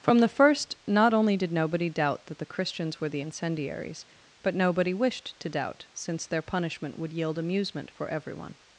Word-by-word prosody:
From 240 Hz, -, +6 dB
the 235 Hz, -1 st, +8 dB
first, 285 Hz, +5 st, +5 dB
not 215 Hz, +2 st, +6 dB
only 220 Hz, -2 st, +5 dB
did 185 Hz, -3 st, -2 dB
nobody 170 Hz, +1 st, +1 dB
doubt 155 Hz, -3 st, 0 dB
that 155 Hz, -, -12 dB
the 155 Hz, -, -6 dB
Christians 175 Hz, -2 st, -4 dB
were 155 Hz, -, -2 dB
the 145 Hz, -1 st, -4 dB
incendiaries, 155 Hz, 0 st, -5 dB, 0.4 s
but 190 Hz, -3 st, 0 dB
nobody 180 Hz, 0 st, +3 dB
wished 250 Hz, +4 st, -1 dB
to -, -, -6 dB
doubt, -, -, -5 dB
since 165 Hz, -2 st, -5 dB
their 165 Hz, -2 st, -1 dB
punishment 160 Hz, -4 st, -4 dB
would 160 Hz, -1 st, -6 dB
yield 160 Hz, -1 st, -3 dB
amusement 185 Hz, +4 st, -3 dB
for -, -, -7 dB
everyone. -, -, -8 dB
170 Hz, 185 wpm, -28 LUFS, 160-195 Hz, 0.4 s, the